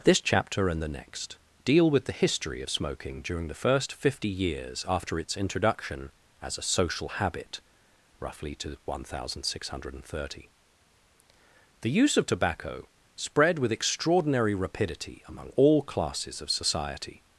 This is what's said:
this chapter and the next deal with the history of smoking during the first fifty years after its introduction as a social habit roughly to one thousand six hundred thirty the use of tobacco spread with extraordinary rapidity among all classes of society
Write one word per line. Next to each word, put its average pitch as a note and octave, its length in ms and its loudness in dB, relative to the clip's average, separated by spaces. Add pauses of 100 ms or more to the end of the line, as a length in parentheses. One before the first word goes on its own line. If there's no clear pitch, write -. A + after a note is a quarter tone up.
this F3+ 180 6
chapter - 460 2
and D#2+ 140 0
the D#2+ 60 -2
next - 480 -10 (280)
deal D#3+ 280 8
with C#3+ 140 4
the - 80 -4
history C2 500 -2
of - 80 -8
smoking C#2 500 -6
during E2 280 -4
the D2+ 120 -10
first C3+ 320 2
fifty - 380 -2
years D2 580 -2
after F2 320 0
its - 160 -6
introduction F#2+ 720 -2 (340)
as C2+ 140 -8
a - 60 -10
social E2 480 0 (100)
habit - 400 -4 (580)
roughly D2 360 -8
to C#2+ 320 -10
one C#2+ 180 -6
thousand C2 400 -8
six - 240 -6
hundred C2+ 340 -10
thirty - 460 -8 (1300)
the A2+ 80 0
use A#3+ 260 4
of F3+ 100 4
tobacco E2 600 -2 (280)
spread D#3+ 440 2
with B2 140 2
extraordinary C#3 840 2
rapidity F2+ 720 -4
among - 280 -14
all D3 260 8
classes - 580 -4
of D2 100 -12
society - 720 -4 (180)